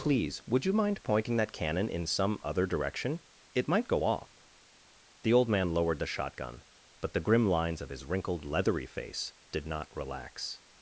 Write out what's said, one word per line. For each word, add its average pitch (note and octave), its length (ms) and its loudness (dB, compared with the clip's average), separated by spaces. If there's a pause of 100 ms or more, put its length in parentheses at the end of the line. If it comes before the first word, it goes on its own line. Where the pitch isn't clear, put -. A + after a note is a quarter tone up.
"Please, A2 460 0
would C3 180 2
you F#3+ 80 2
mind G#3 300 0
pointing A2+ 340 2
that A2 140 0
cannon E2+ 360 0
in E2+ 200 -2
some G2+ 360 0
other D#2+ 220 0
direction? F2+ 540 -2 (340)
It B2 140 0
might G#3 200 0
go D#2 160 0
off." G#2 280 -2 (960)
The A2 100 6
old B2 160 6
man F#2+ 240 2
lowered E2 260 2
the D#2 60 -2
shotgun, C2+ 560 -6 (400)
but - 100 -4
the F#2 80 0
grim A2 300 4
lines E2+ 320 2
of C#2 80 -10
his - 160 -10
wrinkled, F2 400 -2
leathery D#2+ 400 0
face - 500 -10 (160)
did D2+ 160 -6
not D2+ 300 -6
relax. C2+ 640 -8 (220)